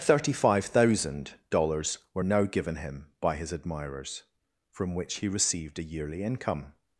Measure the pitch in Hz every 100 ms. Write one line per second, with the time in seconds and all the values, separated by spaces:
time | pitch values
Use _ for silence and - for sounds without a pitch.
0 | - 147 143 131 120 101 - 120 117 107
1 | 78 69 - - _ 87 80 78 78 -
2 | _ 95 92 104 101 98 85 78 76 69
3 | 73 _ 87 78 82 82 85 78 71 69
4 | 67 - _ _ _ _ _ - 92 87
5 | - - 104 98 - 87 78 85 80 78
6 | 73 82 104 127 - 80 71 _ _